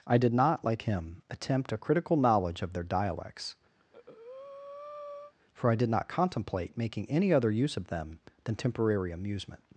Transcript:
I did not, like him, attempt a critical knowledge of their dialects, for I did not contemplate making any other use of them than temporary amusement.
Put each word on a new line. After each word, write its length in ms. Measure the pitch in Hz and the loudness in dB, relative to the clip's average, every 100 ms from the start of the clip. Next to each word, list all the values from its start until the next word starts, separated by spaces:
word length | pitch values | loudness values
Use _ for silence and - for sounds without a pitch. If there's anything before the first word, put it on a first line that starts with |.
| - | 6
I 100 | 123 | 6
did 160 | 120 | 6
not, 320 | 120 143 165 | 6 4 4
like 180 | 113 113 | 0 0
him, 380 | - 98 82 85 _ | 0 0 -2 -12 _
attempt 420 | - - 131 131 | -10 0 0 0
a 60 | 107 | -6
critical 400 | - 156 - 165 | 2 0 4 4
knowledge 440 | 123 107 87 85 | 6 6 4 -2
of 120 | 92 | -4
their 100 | 90 | -4
dialects, 720 | 87 92 101 82 - - - - _ _ _ - - 440 466 523 554 554 571 571 587 587 587 571 587 _ _ | -2 0 0 -2 -8 -12 -14 -14 _ _ _ -20 -20 -20 -18 -16 -16 -16 -16 -14 -14 -14 -12 -14 -18 _ _
for 180 | - 123 | -2 0
I 40 | |
did 140 | 113 120 | 2 0
not 200 | 113 - | -2 -2
contemplate 680 | - 180 131 101 95 87 - | -2 0 -2 -6 -6 -6 -6
making 320 | 113 - 101 | -6 -6 -2
any 240 | 147 196 | 0 4
other 180 | 151 113 | 4 4
use 260 | 107 147 - | 2 0 -2
of 100 | 90 | -6
them 320 | 85 78 80 - _ | -6 -6 -12 -20 _
than 100 | - | -8
temporary 560 | 117 127 117 110 104 90 | -2 -2 2 2 2 0
amusement. 520 | 85 101 101 - 82 _ | -4 -6 -6 -8 -16 _